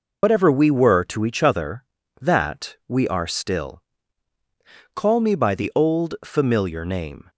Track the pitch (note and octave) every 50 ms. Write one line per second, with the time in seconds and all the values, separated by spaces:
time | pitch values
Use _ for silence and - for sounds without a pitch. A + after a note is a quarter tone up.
0 | _ _ _ _ - G#3 A3+ G3+ F#3+ E3 C3+ C3+ D3+ D3+ C#3+ B2 B2+ A#2+ F#2+ F2+
1 | F2 - - A2 G#2+ A#2 A#2 - D#3+ C#3+ G2+ F2+ D2+ C#2+ F#2 B2+ _ _ _ _
2 | _ _ _ _ B2 E3 F3 A#2 D2+ D2+ - _ - - - _ _ - A#2+ C3
3 | B2 - F#2 F2+ E2+ - - - - - F#2+ E2+ D2 C2 - - _ _ _ _
4 | _ _ _ _ _ _ _ _ _ _ _ _ _ _ - - _ _ _ -
5 | - G#3 A3+ A#3+ A3+ A3 G3+ D3+ B2 G#2 G2 F#2+ G#2 - - C#3+ D#3 D#3+ D#3+ E3
6 | E3+ D#3+ D#3+ - - - - D3+ C#3 B2+ A#2 A2 G2 F2+ D#2+ D#2+ E2 F2+ F#2+ F#2
7 | E2 D2 C#2+ - - _ _